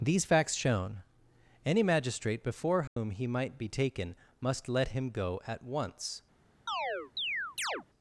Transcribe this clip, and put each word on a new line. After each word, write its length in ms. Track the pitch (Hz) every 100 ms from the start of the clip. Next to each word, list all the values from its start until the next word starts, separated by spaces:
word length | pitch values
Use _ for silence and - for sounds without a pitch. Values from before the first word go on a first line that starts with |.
These 220 | 120 180
facts 320 | - 160 156
shown, 480 | - 135 104 95 104 - _ _ _ - -
any 180 | 135 196
magistrate 580 | 202 160 127 - 113 113
before 420 | 123 - 160 185
whom 280 | 139 120 110
he 160 | 98 123
might 300 | 123 131 -
be 100 | 110
taken, 480 | - 135 - 87 85 - _
must 300 | 123 135 -
let 200 | 123 131
him 200 | 131 131
go 320 | 110 92 92
at 160 | - 113
once. 600 | 120 143 98 - - - _ _ _ _ - 554 320 539 466 - 1077 - 1077 1017 - - - _